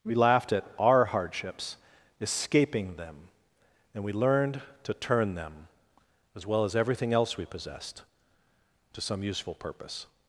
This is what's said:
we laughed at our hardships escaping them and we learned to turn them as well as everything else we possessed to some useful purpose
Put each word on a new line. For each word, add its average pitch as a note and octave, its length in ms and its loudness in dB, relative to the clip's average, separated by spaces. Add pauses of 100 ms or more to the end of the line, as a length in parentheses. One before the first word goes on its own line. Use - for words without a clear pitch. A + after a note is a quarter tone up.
we A2+ 120 -2
laughed A#2+ 360 6
at G2 140 0 (140)
our B2 260 6
hardships F#2 720 -6 (420)
escaping A2 760 0
them E2 320 -14 (680)
and G2+ 100 -8
we G2+ 100 -4
learned C#3 480 0 (220)
to G#2+ 100 -6
turn A2 420 0
them D#2+ 320 -12 (680)
as F#2+ 120 -12
well A2 160 2
as G2+ 120 -2
everything A#2 380 2
else A#2 240 2
we F2 80 -6
possessed - 600 -12 (920)
to G#2 80 -10
some G2 220 -4
useful F#2 320 -4
purpose - 500 -10 (220)